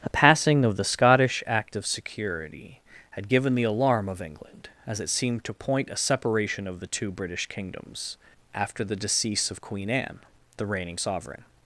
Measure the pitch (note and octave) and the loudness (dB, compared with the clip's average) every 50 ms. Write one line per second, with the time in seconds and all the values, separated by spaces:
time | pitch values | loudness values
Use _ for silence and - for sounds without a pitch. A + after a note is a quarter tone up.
0 | - - - - D3 C#3+ D#3 D3+ - D#3 D3 C#3+ B2+ A2+ G2 G2 G2 - - - | -8 -4 2 6 8 8 8 8 6 4 6 6 6 4 2 0 -2 -2 2 6
1 | B2 B2 B2+ C3 C3 B2+ - - - - A#2 A2 G#2 - - G#2 - - - - | 8 8 8 8 6 2 0 -4 -4 -2 -2 -2 -2 -2 -6 -6 -4 -4 -6 -6
2 | - - - - G#2+ G2+ F2 E2 D#2+ D#2 D#2 C#2+ - - B2+ _ _ _ - - | -6 -12 -8 -6 -4 -4 -4 -6 -8 -10 -14 -16 -18 -18 -20 _ _ _ -20 -20
3 | - _ - - - G2+ C3 C3 C3 C#3 B2+ B2 A#2 A2 G#2 A2+ C3+ C3+ B2 A2+ | -20 _ -12 -10 0 2 2 4 4 4 2 2 2 2 2 2 4 4 4 2
4 | G2 G2 F#2+ F2+ F#2 D#2+ D2+ - - - - - - - - _ - - A2 G#2 | 0 -4 -6 -6 -8 -12 -12 -16 -18 -20 -18 -20 -20 -20 -20 _ -8 -8 -6 -6
5 | F2+ - - - C3 B2 A#2+ A2+ - - G#2+ _ - - C3+ C3+ C3 - A#2+ - | -4 -2 -2 0 0 0 0 -2 -4 -8 -10 _ -2 -2 0 0 -2 -4 -4 -4
6 | - - C3+ B2+ - A#2+ A2 A2 G#2 G2+ - - G2 F#2+ F#2 F2 F#2 - - - | 0 0 0 0 0 0 2 2 0 0 -4 -4 -6 -8 -8 -10 -8 -8 -6 -6
7 | A2+ G2+ F#2 F#2+ F#2+ E2+ F2 - - - - - G2 F#2 - - - - - - | -4 -6 -6 -6 -8 -6 -6 -8 -8 -8 -8 -8 -8 -8 -10 -12 -14 -14 -14 -12
8 | - - - _ _ - _ _ _ _ - G#2 G2+ - - - A2 G2 G#2+ F#2+ | -12 -12 -12 _ _ -20 _ _ _ _ -4 -4 -4 -4 -2 -6 -4 -4 -4 -4
9 | - G2+ - - - A2+ G#2 - - - F#2+ - - - G#2 G2 G2 G2+ B2 C3+ | -2 -2 0 0 0 0 -2 -2 -2 -4 -6 -10 -10 -8 -8 -6 -4 -2 -2 -2
10 | - - - - - - _ _ _ _ _ - A2 G2+ G#2 F#2 F2+ F2 F2 F2 | -2 -6 -12 -16 -20 -20 _ _ _ _ _ -8 -4 -4 -4 -4 -4 -6 -6 -4
11 | - A2 F#2+ F2 D2+ C2 - - - _ _ _ _ | -4 -2 -4 -4 -6 -8 -14 -16 -18 _ _ _ _